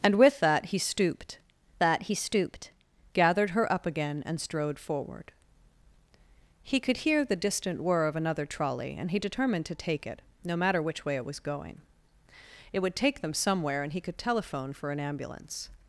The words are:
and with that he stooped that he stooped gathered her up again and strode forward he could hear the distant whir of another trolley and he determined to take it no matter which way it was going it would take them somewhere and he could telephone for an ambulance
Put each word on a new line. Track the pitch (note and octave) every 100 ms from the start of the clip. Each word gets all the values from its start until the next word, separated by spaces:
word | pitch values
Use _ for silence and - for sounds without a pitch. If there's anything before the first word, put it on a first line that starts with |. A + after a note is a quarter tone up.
and | G3+
with | G3+ C4+ -
that | D#3+ D3+
he | - F#3+
stooped | - - F3+ - - - _ _ _ -
that | E3 D#3+
he | G3
stooped | G3+ - G#3 F3 - - _ _ _ -
gathered | - E3+ F3+ G#3
her | F#3 -
up | F#3 F3
again | D#3 D3 D3 -
and | D#3+
strode | - D#3+ D3 C#3+
forward | - C#3+ - - - _ _ _ - _ - - _ _ - - _ _
he | - C4+
could | B3 A#3+
hear | D#4 D4+
the | C#4 F#3
distant | G3+ - F#3+ E3+
whir | F3 F3 D#3
of | D#3+
another | D#3+ D#3 D3
trolley | - D3 B2 B2+ C3+
and | F3
he | F#3+
determined | G3+ - C4 F3+ D#3+
to | E3
take | - D#3 -
it | - - _
no | F3 E3+
matter | F#3 F#3
which | D#3 - D3
way | C#3
it | B2
was | C#3+
going | - C#3+ - - - _ _ _ _ - - - -
it | G3
would | F#3 -
take | C#4 C#4
them | D#3
somewhere | D3+ G#3 F#3+ D3+ C#3
and | C#3+
he | F3
could | F3+ -
telephone | A#3+ A#3 - C#3 C3+
for | C#3 C#3+
an | C#3+
ambulance | C#3+ C#3+ - - - - - -